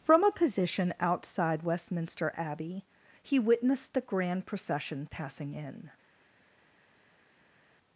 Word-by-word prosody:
From 320 +3 +9
a 410 - +8
position 190 - +1
outside 170 -2 0
Westminster 170 -1 -2
Abbey 165 +4 -6 0.4
he 280 - +2
witnessed 250 +3 +3
the 260 - +2
grand 185 -6 -1
procession 150 -7 -4
passing 145 +1 -8
in. 140 -3 -11
180 Hz, 100 wpm, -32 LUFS, 160-235 Hz, 0.4 s, From